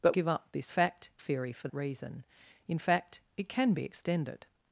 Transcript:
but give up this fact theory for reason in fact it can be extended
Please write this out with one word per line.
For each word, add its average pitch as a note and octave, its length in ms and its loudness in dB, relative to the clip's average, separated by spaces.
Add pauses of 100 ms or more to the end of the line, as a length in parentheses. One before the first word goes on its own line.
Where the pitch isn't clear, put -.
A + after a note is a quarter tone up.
but E3 140 6
give E3 160 2
up D#3+ 240 0
this - 200 -6
fact - 500 0
theory B2+ 340 -2
for - 200 -10
reason C#3 520 -6 (440)
in E3 100 0
fact - 420 2 (160)
it G3 120 -6
can B3 240 2
be C3 120 0
extended - 640 -2 (240)